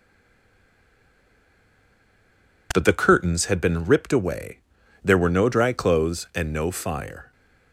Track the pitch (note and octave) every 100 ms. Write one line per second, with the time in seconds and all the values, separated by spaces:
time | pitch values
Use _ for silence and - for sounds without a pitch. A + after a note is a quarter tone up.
0 | _ _ _ _ _ _ _ _ _ _
1 | _ _ _ _ _ _ _ _ _ _
2 | _ _ _ _ _ _ _ F#2 F#2+ G2
3 | - F3+ F2 E2+ - F#2 F2+ E2 E2 D#3
4 | - C3+ F2 A#1+ G1+ - _ _ _ _
5 | - F#2+ F2 F2+ A#2 A#2 A#2+ B2 G2 E2
6 | D#2+ F2 - - D#2+ D#2 E2 - - D2
7 | G1+ - - _ _ _ _